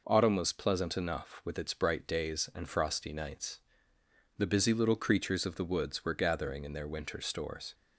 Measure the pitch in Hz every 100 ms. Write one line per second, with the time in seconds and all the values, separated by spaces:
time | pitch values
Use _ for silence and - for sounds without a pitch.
0 | - 110 113 98 82 - 110 92 87 95
1 | 87 76 - - - 85 82 - 85 80
2 | - 82 80 78 - - 82 - 78 -
3 | 76 76 73 - - - _ _ _ _
4 | _ _ _ - 98 101 113 113 110 110
5 | - 104 - 92 95 85 85 87 73 -
6 | 85 80 87 80 76 71 71 73 76 78
7 | 78 78 - - 73 - - - _